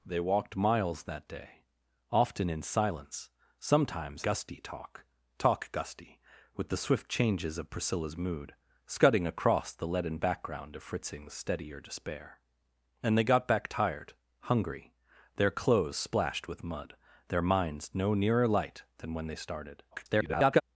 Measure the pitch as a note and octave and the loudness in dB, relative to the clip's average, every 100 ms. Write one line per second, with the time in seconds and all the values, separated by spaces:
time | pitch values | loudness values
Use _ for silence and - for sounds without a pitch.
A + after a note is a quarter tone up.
0 | - F2 F2 G2+ - F#2+ G#2 A#2 F#2 D#2 | -4 -2 2 2 0 0 4 4 2 -2
1 | - D2+ - - - - _ _ _ _ | -8 -10 -10 -14 -14 -20 _ _ _ _
2 | _ A2 A#2+ - F2+ D#2 - A2+ G#2+ D2+ | _ 2 2 0 -2 -2 -2 0 0 -2
3 | C#2+ - - _ _ _ - D3+ D3+ E2+ | -10 -14 -14 _ _ _ 2 2 2 -2
4 | D2 D2 G#2+ G#2+ - - - - F2+ - | -8 -4 -2 -2 -6 -14 -12 -12 -12 -18
5 | _ _ _ _ B2+ A#2+ - E2 - - | _ _ _ _ 2 2 -4 -8 -8 -12
6 | - - _ - _ - F#2 F2+ - C3+ | -20 -20 _ -20 _ -8 -4 -4 0 0
7 | - - A#2+ F#2 D#2+ D#2+ D#2 - - F#2 | 0 0 2 2 -2 -6 -8 -8 -4 -4
8 | D#2 D#2+ F2+ D#2 C#2+ - _ _ - - | -4 -4 -4 -4 -8 -18 _ _ -14 4
9 | C#3+ A2 E2+ - A#2 F#2+ - - E2+ F2+ | 6 6 0 2 2 2 -2 -6 -2 0
10 | E2+ D#2+ F#2 E2+ - D2 D2 D2 - D2+ | 0 0 0 -2 -6 -10 -10 -14 -8 -8
11 | - D2 D2 - - E2 D2+ C#2+ D#2 - | -8 -12 -12 -10 -6 -4 -6 -12 -12 -12
12 | - D2+ D2 - _ _ _ _ _ _ | -10 -10 -12 -20 _ _ _ _ _ _
13 | A#2 A2 A2+ B2+ - G#2+ - - G2+ D2 | 2 4 6 2 4 0 0 -2 0 -2
14 | - - _ _ - A#2+ E2+ C#2 - _ | -12 -20 _ _ 0 2 2 -6 -14 _
15 | _ - _ - G2+ - - A2+ D2+ C#2+ | _ -20 _ 2 2 4 4 4 4 -4
16 | - G#2+ D#2 - - E2 F2 D#2 - - | -2 0 0 -4 -10 -10 -6 -8 -10 -18
17 | _ - _ F2 F2 F#2+ E2+ D2 - F#2 | _ -20 _ 0 4 2 2 -4 -8 0
18 | G2 G#2 G#2 A#2 A#2+ G#2 D2+ - - - | 2 2 4 4 4 2 0 -10 -20 -12
19 | E2 D#2+ D#2+ D#2 - D#2 C#2+ C#2+ _ - | -6 -6 -6 -8 -8 -8 -10 -16 _ -16
20 | - G#2+ D#2+ - C#3 D3 _ | 0 0 0 2 4 4 _